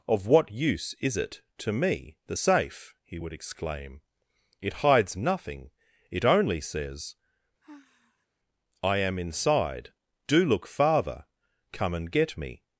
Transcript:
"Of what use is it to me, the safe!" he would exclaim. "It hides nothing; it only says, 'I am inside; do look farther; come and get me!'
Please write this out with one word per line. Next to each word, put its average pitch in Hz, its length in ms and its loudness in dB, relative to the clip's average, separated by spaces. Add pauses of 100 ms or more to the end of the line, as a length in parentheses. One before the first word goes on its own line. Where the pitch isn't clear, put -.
"Of 101 200 2
what 151 240 6
use 117 480 -2
is 131 180 -2
it - 260 -6 (160)
to - 120 -2
me, 107 460 -4 (100)
the - 100 -4
safe!" - 680 0
he 85 160 -12
would 82 160 -8
exclaim. 69 680 -8 (600)
"It 98 140 -4
hides 127 420 4
nothing; 85 540 -6 (400)
it 90 140 -2
only 131 360 4
says, 71 540 -8 (1700)
'I 98 160 2
am 95 200 -2
inside; 85 760 0 (340)
do 170 180 6
look 110 220 2
farther; 135 580 0 (480)
come 90 220 -2
and 85 160 -4
get 156 280 0
me!' 65 260 -10 (160)